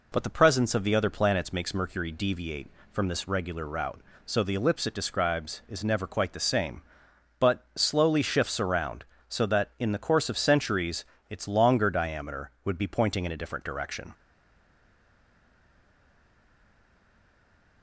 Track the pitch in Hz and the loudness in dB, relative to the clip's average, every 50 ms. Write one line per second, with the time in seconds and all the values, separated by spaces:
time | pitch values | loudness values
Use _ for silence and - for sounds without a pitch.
0 | _ _ - 101 - 113 - - 160 160 139 131 123 110 - 113 95 104 107 107 | _ _ -4 -2 -2 -2 4 6 6 8 8 6 2 2 2 0 2 2 2 4
1 | 104 98 - - 104 101 101 92 85 - - 90 87 - - 95 92 - - 95 | 2 2 2 2 2 4 4 2 -2 -2 -4 -4 -4 -2 -2 -4 -4 -2 -4 -4
2 | 85 82 78 80 104 98 95 85 87 80 76 71 67 - - - - - - - | -4 -4 -4 -2 -2 -2 -2 -2 -4 -6 -6 -8 -10 -12 -18 -20 -20 -8 -2 0
3 | 101 92 85 - - - 98 95 85 87 82 82 80 73 76 80 73 67 - - | 0 0 0 -2 -2 -2 -2 -2 -2 -4 -6 -6 -6 -6 -4 -4 -4 -4 -6 -10
4 | - - - - _ - - 120 104 95 98 95 110 156 165 - - 113 - 101 | -20 -20 -20 -20 _ -2 -2 0 0 0 0 0 0 0 0 0 -4 -6 -6 -6
5 | - - - 98 90 85 82 82 78 78 - - - - 113 92 104 107 110 101 | -8 -4 -2 0 0 0 0 -2 -6 -8 -14 -16 -14 -12 -10 -6 -2 -2 -2 -2
6 | 95 - - 110 98 - - 80 - - - 117 87 76 62 - - _ - - | -2 -4 -2 -2 -2 -2 -4 -6 -4 -2 -2 -2 -2 -4 -8 -12 -18 _ -20 -20
7 | - _ _ _ _ _ _ _ 127 123 127 - _ _ _ - - - - 151 | -20 _ _ _ _ _ _ _ 2 2 2 0 _ _ _ -2 -2 0 2 4
8 | 156 160 156 151 131 - - 143 120 - - - 104 92 90 85 78 65 57 60 | 4 4 4 2 0 2 2 0 0 0 0 -2 0 0 0 0 -2 -4 -8 -12
9 | - _ _ _ _ _ - - 117 98 107 101 101 - _ _ 123 110 101 101 | -16 _ _ _ _ _ -2 -2 0 2 2 0 0 -2 _ _ -2 -2 -2 -2
10 | - - 160 160 - - 107 - - - 147 147 - - 107 92 87 85 82 - | 0 2 2 2 2 0 -4 0 4 4 4 4 4 0 0 0 0 -2 -6 -8
11 | - _ _ _ _ _ 101 - - 104 101 107 113 120 131 113 107 101 85 87 | -12 _ _ _ _ _ -14 -10 -8 0 4 6 6 6 6 4 2 2 2 0
12 | 82 80 78 76 73 73 71 69 67 - _ _ _ 98 92 85 101 90 - - | -2 -2 -4 -8 -8 -8 -8 -10 -10 -12 _ _ _ -4 -2 -2 -4 -2 0 0
13 | 113 104 - 98 90 85 82 76 80 - - 62 _ - 69 71 71 - - - | 2 2 2 -2 -2 -4 -4 -6 -8 -8 -10 -10 _ -8 -6 -6 -6 -6 -8 -12
14 | - - - _ _ _ _ _ _ _ _ _ _ _ _ _ _ _ _ _ | -12 -14 -18 _ _ _ _ _ _ _ _ _ _ _ _ _ _ _ _ _
15 | _ _ _ _ _ _ _ _ _ _ _ _ _ _ _ _ _ _ _ _ | _ _ _ _ _ _ _ _ _ _ _ _ _ _ _ _ _ _ _ _
16 | _ _ _ _ _ _ _ _ _ _ _ _ _ _ _ _ _ _ _ _ | _ _ _ _ _ _ _ _ _ _ _ _ _ _ _ _ _ _ _ _
17 | _ _ _ _ _ _ _ _ _ _ _ _ _ _ _ _ | _ _ _ _ _ _ _ _ _ _ _ _ _ _ _ _